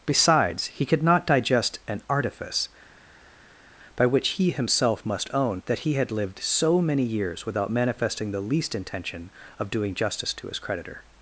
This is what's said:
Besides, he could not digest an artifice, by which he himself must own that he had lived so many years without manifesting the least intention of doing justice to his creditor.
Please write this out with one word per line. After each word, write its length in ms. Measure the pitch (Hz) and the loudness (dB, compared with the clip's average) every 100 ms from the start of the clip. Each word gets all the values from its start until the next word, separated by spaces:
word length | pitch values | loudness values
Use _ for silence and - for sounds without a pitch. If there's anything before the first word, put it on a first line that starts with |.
Besides, 600 | - 143 - 160 95 85 - | 0 4 6 6 4 -2 -8
he 180 | - | -4
could 180 | 143 151 | 0 4
not 240 | 160 175 - | 4 4 4
digest 520 | 139 110 123 - - - | 2 4 2 2 -6 -8
an 140 | 104 - | -8 -2
artifice, 600 | 139 120 - 87 - - - - - - - - - - - - - - - | -2 -2 -6 -8 -6 -6 -10 -20 -20 -20 -20 -20 -20 -20 -20 -20 -20 -18 2
by 100 | 127 | 4
which 240 | 131 - | 4 0
he 220 | - 180 | 2 2
himself 540 | 139 120 - 123 107 107 | 2 0 2 2 2 -2
must 280 | 98 - | -4 -2
own 280 | 135 127 92 - | 0 0 -2 -2
that 140 | 120 | -2
he 140 | 156 | 0
had 180 | 139 127 | 0 0
lived 280 | 107 98 98 | -2 -4 -4
so 420 | - - 160 180 | -4 0 2 4
many 220 | 165 139 | 2 2
years 420 | 123 110 92 82 - | 0 0 -2 -4 -4
without 260 | 101 101 | -2 0
manifesting 600 | 117 123 117 113 - 107 | 2 0 0 -2 -2 -4
the 100 | 98 | -4
least 340 | 104 156 - 107 | 0 -2 0 -6
intention 560 | 92 92 87 85 87 - - - | -6 -8 -8 -10 -14 -18 -20 -8
of 100 | 104 | -4
doing 240 | 113 101 | -2 -2
justice 400 | 92 107 - - - | -2 -2 -2 -6 -8
to 120 | 95 | -10
his 120 | - | -10
creditor. 440 | - 92 85 80 - _ | -6 -6 -6 -14 -18 _